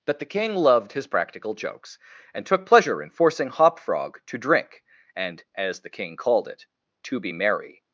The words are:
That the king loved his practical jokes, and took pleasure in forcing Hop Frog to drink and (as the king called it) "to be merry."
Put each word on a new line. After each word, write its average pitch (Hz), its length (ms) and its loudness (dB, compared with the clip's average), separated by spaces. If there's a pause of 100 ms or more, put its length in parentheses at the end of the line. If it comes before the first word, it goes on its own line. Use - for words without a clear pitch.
That 147 140 -2
the 147 60 -8
king 214 300 -4
loved 127 380 4
his 135 140 -8
practical - 460 -4
jokes, - 460 -12 (340)
and 104 120 -8
took 190 200 -2
pleasure 151 360 4
in 78 80 -14
forcing 156 400 0
Hop 160 300 4
Frog 76 480 -4
to 127 100 -10
drink - 460 -2 (320)
and 90 280 -8 (120)
(as 95 260 -6
the 87 80 -18
king 85 260 -12
called 110 320 0
it) - 180 -16 (380)
"to 127 160 -6
be 95 140 -8
merry." 85 520 -4 (100)